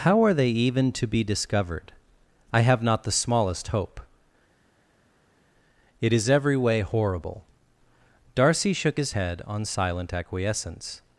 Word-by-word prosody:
How 200 Hz, +7 st, +6 dB
are 210 Hz, -3 st, +5 dB
they 135 Hz, -7 st, +2 dB
even 125 Hz, +3 st, +2 dB
to -, -, -2 dB
be 115 Hz, -1 st, 0 dB
discovered? 100 Hz, -4 st, -3 dB, 0.6 s
I 115 Hz, -, +4 dB
have 125 Hz, 0 st, +4 dB
not 110 Hz, -1 st, +1 dB
the 105 Hz, -, -5 dB
smallest 105 Hz, -3 st, +1 dB
hope. -, -, -5 dB, 2.0 s
It 115 Hz, 0 st, +2 dB
is 115 Hz, +1 st, +2 dB
every 145 Hz, 0 st, +4 dB
way 115 Hz, -4 st, +2 dB
horrible!" 100 Hz, -4 st, -3 dB, 0.9 s
Darcy 160 Hz, +9 st, +4 dB
shook 155 Hz, -3 st, -1 dB
his 140 Hz, -4 st, -2 dB
head 90 Hz, -4 st, -4 dB
on 105 Hz, +1 st, -6 dB
silent 90 Hz, -3 st, -3 dB
acquiescence. 90 Hz, 0 st, -6 dB
115 Hz, 135 wpm, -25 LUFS, 100-130 Hz, 2.0 s, How